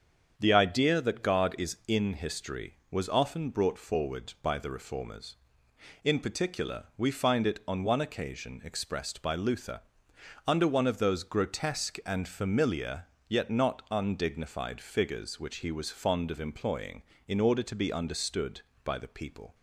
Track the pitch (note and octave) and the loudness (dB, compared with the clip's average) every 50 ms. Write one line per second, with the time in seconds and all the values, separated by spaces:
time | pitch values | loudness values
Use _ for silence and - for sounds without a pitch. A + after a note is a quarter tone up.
0 | _ _ _ _ _ _ _ _ G#2 G#2 G#2 G#2 G2 F2+ F2 B2+ C3+ D3+ E3+ E3 | _ _ _ _ _ _ _ _ 4 8 8 8 8 6 4 4 4 4 4 4
1 | C3 A#2+ - - - G#2+ F#2+ F#2 F#2 F#2 - - F2+ E2 - _ _ - A2 G#2+ | 2 0 -2 2 2 4 4 6 4 2 2 -2 -4 -4 -4 _ _ 0 2 2
2 | G#2 G2+ F2+ C#2+ E2 D2+ - - - - C2+ B1 G#1 - - _ _ _ - F#2 | 2 2 0 -2 -4 -6 -6 -6 -8 -6 -6 -6 -8 -10 -14 _ _ _ -2 -2
3 | F#2 - - B2 C#3 - - E3 D#3+ C3 A2 G#2 G2 F2+ - - - - - D#2+ | 0 2 2 2 2 2 -2 -4 -4 -2 2 4 4 4 2 0 -6 -2 0 0
4 | D2+ C2+ C2 B1+ A#1 - - _ - D#2 D2 C#2+ C2+ C#2+ C2 B1+ - - - C2 | 0 0 -4 -8 -8 -12 -16 _ -2 -2 -2 0 -4 -6 -8 -8 -8 -8 -6 -6
5 | B1 A1+ G#1+ G#1+ - - - _ _ _ _ _ _ _ _ _ - - - - | -6 -8 -10 -12 -14 -16 -18 _ _ _ _ _ _ _ _ _ -20 -20 -20 -2
6 | - D3+ D3+ C#3+ - A#2 - - F3+ F3+ F3+ - E2 B1+ A#1+ A1+ - - _ - | 0 0 0 2 0 -4 -2 -2 -4 -2 -2 -4 -4 -4 -4 -8 -10 -14 _ 0
7 | A2+ C#3 C3+ - - B2+ B2 A#2+ A2 G#2+ - - - - F#2+ F#2 F#2+ G#2 A#2+ C#3 | 0 0 2 2 2 4 4 4 4 2 0 0 -4 -4 -2 0 2 2 2 2
8 | D3+ C#3+ - - E2 C#2 B1+ - - B1 B1+ B1 - E2 - - - _ - C#2 | 0 -4 -6 -8 -8 -8 -8 -10 -10 -12 -12 -12 -12 -10 -8 -8 -6 _ -6 -6
9 | - - - - - D#2+ D#2+ E2+ G2 A#2+ B2+ - - - A#1+ - - _ _ _ | -6 -8 -10 -6 -2 -2 -2 0 0 0 0 -2 -4 -10 -10 -10 -12 _ _ _
10 | _ _ _ - - - - - _ - D3+ E3 E3+ D#3+ C3 C3 B2+ B2+ A2+ G2 | _ _ _ -20 -20 -20 -20 -6 _ 0 4 4 4 4 4 4 4 2 2 4
11 | A2 G2 F#2+ F2 - - - G#2 G2 F#2 - - - D#3 D3 - - - _ - | 4 4 4 2 -2 0 2 2 2 2 -2 -4 -4 -4 -2 -4 -6 -6 _ -8
12 | - - G2 F#2 F2+ - - - G2+ F#2+ G2 C3 D#3 B2+ F2+ C#2+ A#1+ B1 C2+ D#2 | -6 -2 -2 -2 -2 -4 -4 -4 -2 2 4 4 4 2 2 0 -2 -4 -6 -8
13 | - _ _ _ _ _ G#2+ A#2 - - A2+ A#2+ C3 B2+ - - - _ A2 G#2 | -10 _ _ _ _ _ 0 0 0 2 2 4 4 2 2 -2 -6 _ -2 0
14 | G2 G2+ F#2+ E2 F2 D#2+ C#2+ D#2+ D#2+ - - - C2 A#1+ B1+ - - - - A2+ | 0 0 0 0 0 -2 -2 -4 -8 -6 -6 -6 -6 -6 -8 -10 -14 -2 0 0
15 | G2 D2+ C#2+ A1+ G#1+ - - - D#2 D2 - - - E2+ D#2+ D#2 D2+ - - - | 2 2 0 -8 -8 -10 -10 -8 -8 -8 -8 -6 -4 -4 -4 -4 -6 -8 -10 -2
16 | - G2 F2+ F2 E2+ D#2+ D#2+ D#2 D#2 D2+ D2 - - A2+ E2 B1 G1+ G1+ G1+ - | 0 0 2 2 0 -2 -4 -4 -6 -8 -6 -4 -4 -2 -2 -2 -6 -10 -12 -16
17 | - _ - _ _ - G2 G2+ G#2+ A#2 A#2+ B2 A#2 - A2 G2+ G2+ E2+ - E2 | -20 _ -20 _ _ -2 0 4 4 4 4 4 0 -4 -2 -2 0 0 0 -2
18 | E2+ D#2 - - - - - G2 D2 B1+ G#1+ - - _ _ _ _ C#2+ C2+ B1 | -2 -2 -2 -4 -4 -4 -2 -2 -4 -4 -6 -12 -20 _ _ _ _ -4 -4 -4
19 | A#1+ - _ - D#2+ C#2 - - G#1 A1 _ _ | -6 -12 _ -10 -10 -10 -10 -14 -18 -18 _ _